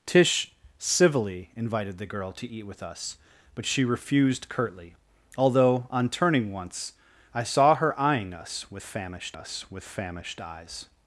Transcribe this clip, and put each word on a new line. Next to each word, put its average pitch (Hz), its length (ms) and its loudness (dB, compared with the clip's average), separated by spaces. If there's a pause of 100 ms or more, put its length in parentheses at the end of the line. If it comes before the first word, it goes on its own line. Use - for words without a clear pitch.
Tish - 460 4 (260)
civilly 107 760 2
invited 107 420 -4
the 101 80 -8
girl 95 280 -6
to 120 160 -10
eat 110 160 -12
with 98 160 -14
us, - 360 -10 (380)
but 113 100 -8
she 135 200 2
refused 131 640 2
curtly, 90 440 -6 (440)
although, 127 540 4
on 123 180 0
turning 131 420 2
once, 92 420 -10 (400)
I 120 100 -2
saw 143 320 6
her 156 240 0
eyeing 127 340 0
us - 360 -12
with 98 140 -12
famished 90 560 -10
us - 380 -12
with 95 140 -14
famished 87 580 -10
eyes. 82 460 -14 (200)